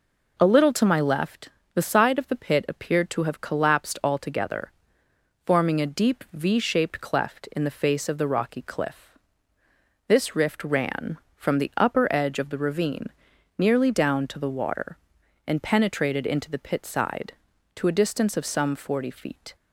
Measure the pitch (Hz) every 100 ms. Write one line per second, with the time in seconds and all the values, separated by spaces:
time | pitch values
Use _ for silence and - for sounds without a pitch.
0 | _ _ _ - 180 247 302 254 208 160
1 | 143 135 165 - - _ _ - - 214
2 | 240 269 262 254 - 147 - - - 170
3 | 180 - 160 147 - 151 151 147 - -
4 | 143 143 - 139 98 - - _ _ _
5 | _ _ _ _ - 175 170 156 147 143
6 | 226 262 - 156 170 226 - 170 160 -
7 | - 139 - - - - 147 - 147 143
8 | - 147 147 127 120 127 - - - -
9 | _ _ _ _ _ _ _ _ _ _
10 | - 233 - 160 151 - 151 143 127 -
11 | - 160 _ _ - 143 143 - 240 254
12 | - 147 143 139 143 143 143 147 160 -
13 | - _ _ _ _ - 196 247 262 214
14 | 143 139 135 143 139 131 98 - - -
15 | _ _ _ _ - 151 - 214 214 -
16 | 143 139 127 147 - 143 - 175 - 139
17 | 113 - - _ _ _ _ - 180 170
18 | 208 - 214 - - 151 143 139 - 139
19 | 127 - - - - - _